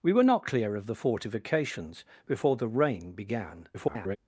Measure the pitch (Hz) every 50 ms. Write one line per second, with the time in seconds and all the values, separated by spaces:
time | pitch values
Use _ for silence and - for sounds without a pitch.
0 | - 170 196 240 254 254 247 214 - - 139 123 110 104 104 104 101 113 113 -
1 | - 135 113 98 - 110 104 110 - - 160 156 147 123 - - 82 78 123 -
2 | - _ - - _ - 135 - - 143 135 117 123 113 113 131 147 147 117 85
3 | 87 90 87 101 104 98 117 117 98 78 80 82 82 - - - - - - 117
4 | 92 95 101 _ _